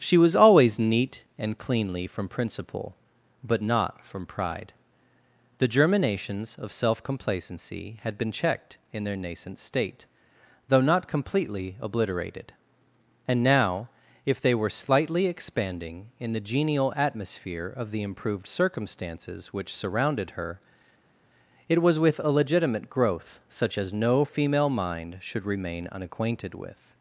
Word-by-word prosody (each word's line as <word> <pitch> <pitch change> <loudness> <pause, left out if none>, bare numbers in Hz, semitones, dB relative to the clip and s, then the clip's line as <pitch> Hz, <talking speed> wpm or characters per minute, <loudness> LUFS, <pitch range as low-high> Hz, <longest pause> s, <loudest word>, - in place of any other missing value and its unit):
She 180 - +5
was 170 0 +7
always 135 - +9
neat 115 +3 +1
and 110 +1 -4
cleanly 95 -8 -2
from 100 +1 -6
principle, 115 +3 -5 0.5
but 115 -2 0
not 110 -3 0
from 95 -2 -10
pride. - - -6 0.9
The 130 - +4
germinations 115 - +2
of 105 - -9
self 115 -2 +1
complacency 100 -3 -6
had 110 -2 -5
been 110 -1 -2
checked - - -2
in 105 - -6
their 100 -1 -3
nascent 90 -3 -8
state, - - -3 0.6
though 130 0 +6
not 170 +7 +3
completely 120 - -2
obliterated; 110 -5 -3 0.8
and 125 -1 +2
now, 120 -5 +4 0.3
if 135 - 0
they 125 -2 +4
were 110 -2 0
slightly 160 +7 +2
expanding 95 - -5
in 115 -2 -4
the 110 -2 -5
genial 135 +2 +1
atmosphere 95 - -3
of 120 -5 -8
the 110 0 -3
improved 100 0 -5
circumstances 100 - -4
which - - -5
surrounded 115 - -1
her, 85 +2 -8 1.1
it 165 +1 +4
was 170 -2 +5
with 160 -1 +4
a 150 - +2
legitimate 145 -4 +2
growth, 115 -10 -1
such - - -1
as 95 -2 -2
no 120 +6 +3
female 145 0 +2
mind 90 -7 -4
should 100 +2 -7
remain 90 -3 -4
unacquainted 110 +5 -5
with. - - -15
110 Hz, 135 wpm, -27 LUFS, 95-135 Hz, 1.1 s, always